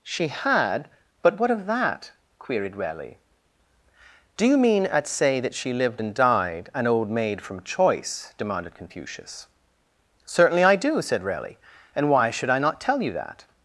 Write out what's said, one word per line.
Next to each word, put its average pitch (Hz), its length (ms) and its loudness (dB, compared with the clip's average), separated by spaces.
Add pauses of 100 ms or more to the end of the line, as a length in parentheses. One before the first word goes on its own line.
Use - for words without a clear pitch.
"She - 240 -4
had; 135 600 0 (320)
but 208 180 4
what 240 120 2
of 202 160 -2
that?" 226 440 -4 (280)
queried 98 360 -4
Raleigh. 80 440 -8 (1160)
"Do 226 120 2
you 285 100 4
mean 220 300 4
at 147 200 0
say 135 320 2
that 123 140 -4
she - 180 -6
lived 123 300 0
and 107 160 -4
died 95 580 2
an 123 140 -2
old 113 240 2
maid 110 300 -2
from 95 240 -12
choice?" - 720 0
demanded 90 380 -6
Confucius. - 720 -16 (760)
"Certainly 175 380 4
I 196 120 6
do," 277 260 0
said 107 220 -2
Raleigh. 82 340 -6 (360)
"And 147 160 0
why 120 200 4
should 120 200 -4
I 131 80 4
not 151 220 0
tell 269 220 0
you 131 120 -2
that?" 55 320 -10 (200)